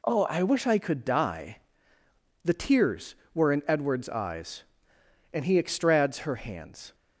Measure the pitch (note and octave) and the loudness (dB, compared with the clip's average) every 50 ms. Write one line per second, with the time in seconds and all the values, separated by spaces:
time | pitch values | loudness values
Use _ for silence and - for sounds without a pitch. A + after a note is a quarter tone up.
0 | - - A#3+ G#3+ F#3 - D3 F3 F#3 G3 C#4+ B3 - B3+ A3 G3+ - - D#3+ C3+ | -2 0 0 0 0 0 0 0 2 2 2 2 2 2 0 2 2 -2 -4 -2
1 | A#2 B2+ B2 C#3+ D#3+ G2+ E2 E2 D2+ D#2 - - _ _ _ _ _ _ _ _ | 0 0 0 2 0 0 -4 -8 -10 -14 -16 -18 _ _ _ _ _ _ _ _
2 | _ _ _ _ _ _ _ _ _ E3 E3+ - - - C#4 B3+ G3+ B2+ F#2+ - | _ _ _ _ _ _ _ _ _ -2 -2 -2 2 2 4 4 4 2 2 -4
3 | - - - _ _ _ _ D#3+ D#3+ D3 C#3+ D3 - - D#3 D3 C#3+ C#3+ C3 B2+ | -10 -16 -16 _ _ _ _ 2 2 4 4 2 2 0 0 0 0 -2 -2 -2
4 | A#2+ - - A#2 G2+ F2+ E2 D#2+ E2 - - - - _ _ _ _ _ _ _ | -4 -6 -6 -4 -4 -4 -6 -8 -10 -12 -16 -18 -20 _ _ _ _ _ _ _
5 | _ _ _ _ _ _ - D#3 B2+ E3+ F#3+ F3 E3 - - - - E3 D#3+ D3+ | _ _ _ _ _ _ -6 -4 0 2 2 2 2 0 -6 0 2 4 6 4
6 | C#3+ C#3 - - - D#3 C3 - - B2 F#2+ E2 D#2 - F#2+ - - - _ _ | 4 2 -2 -6 -6 -6 -6 -6 -6 -10 -10 -10 -12 -16 -18 -20 -20 -20 _ _
7 | _ _ _ _ | _ _ _ _